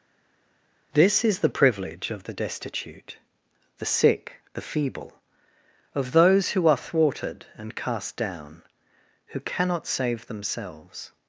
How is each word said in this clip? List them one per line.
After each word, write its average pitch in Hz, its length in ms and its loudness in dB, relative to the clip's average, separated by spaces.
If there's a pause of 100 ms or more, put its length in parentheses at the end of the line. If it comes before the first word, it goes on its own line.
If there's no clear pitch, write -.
(920)
This 165 300 4
is 214 160 2
the 151 80 2
privilege 98 600 2
of 104 140 -6
the 107 100 -8
destitute, - 800 -8 (640)
the 107 80 -6
sick, - 560 2 (100)
the - 160 -8
feeble, - 460 -4 (800)
of 127 200 -4
those 185 360 6
who 175 160 0
are 147 120 6
thwarted 135 680 0 (100)
and 110 200 -10
cast - 400 -6
down, 82 480 -8 (640)
who 135 120 -8
cannot 180 460 -4
save 123 400 -2
themselves. 92 840 -10 (160)